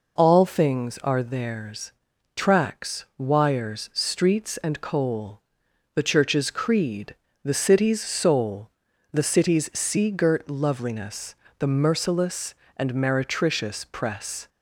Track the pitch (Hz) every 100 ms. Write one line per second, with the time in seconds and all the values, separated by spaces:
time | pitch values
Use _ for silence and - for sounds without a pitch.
0 | _ - 165 175 185 - 151 127 120 -
1 | 139 127 120 127 117 113 107 107 - _
2 | _ _ _ - - 190 139 - - -
3 | - - 131 151 147 131 110 107 - -
4 | - - 180 214 - - 160 151 - 151
5 | 131 110 104 101 _ _ _ _ _ -
6 | 139 160 143 151 135 - - 226 143 104
7 | 104 - _ _ 139 139 - 196 220 220
8 | - - 180 139 110 98 110 _ _ _
9 | _ 147 - 180 170 160 147 - - 214
10 | 214 190 165 160 - 139 147 123 120 110
11 | 104 - - - _ _ 139 135 151 160
12 | - 175 180 - - _ _ - 135 127
13 | 131 135 135 - 165 - 107 - - -
14 | 117 104 - - - _